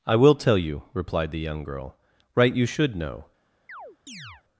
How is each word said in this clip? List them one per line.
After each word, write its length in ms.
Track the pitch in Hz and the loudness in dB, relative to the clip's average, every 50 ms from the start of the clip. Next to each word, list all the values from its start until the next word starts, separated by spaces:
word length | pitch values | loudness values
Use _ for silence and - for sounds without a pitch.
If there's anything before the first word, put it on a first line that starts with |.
| _ | _
"I 80 | - 113 | 2 4
will 180 | 117 127 147 147 | 6 8 6 6
tell 240 | 139 - 127 110 | 6 4 2 2
you," 280 | 95 85 78 73 73 - _ _ | 2 2 -2 -6 -8 -10 _ _
replied 340 | 92 87 - - 85 82 78 | -6 -6 -2 -2 -2 -2 -2
the 80 | 76 | -4
young 260 | 80 80 78 76 76 | -6 -6 -4 -6 -6
girl, 360 | 73 73 69 67 67 65 - _ _ _ _ _ _ _ _ | -8 -10 -10 -10 -12 -14 -16 _ _ _ _ _ _ _ _
"right 180 | 120 123 127 - | 2 2 2 2
you 140 | 123 123 | 0 -2
should 320 | 117 - - 156 139 107 | -2 0 -2 -2 -2 -2
know. 300 | 85 78 71 57 - - _ _ _ _ _ _ _ _ - 807 1017 762 523 359 _ _ - - - 1077 1077 1047 855 _ _ _ | -6 -6 -6 -8 -12 -16 _ _ _ _ _ _ _ _ -20 -20 -20 -20 -20 -20 _ _ -20 -20 -18 -18 -20 -20 -20 _ _ _